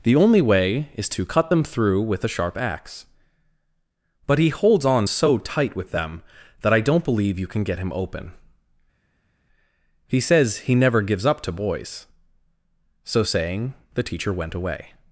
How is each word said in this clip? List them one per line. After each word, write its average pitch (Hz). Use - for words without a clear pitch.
The 117
only 202
way 107
is 104
to -
cut 160
them 165
through 101
with 110
a 117
sharp 87
axe. -
But 143
he 160
holds 202
on 123
so 139
tight -
with 90
them 80
that 107
I 113
don't 143
believe 101
you 92
can 107
get 92
him 95
open. -
He 131
says 139
he 127
never 123
gives 101
up 147
to -
boys." 92
So -
saying, 98
the 123
teacher -
went 82
away. 87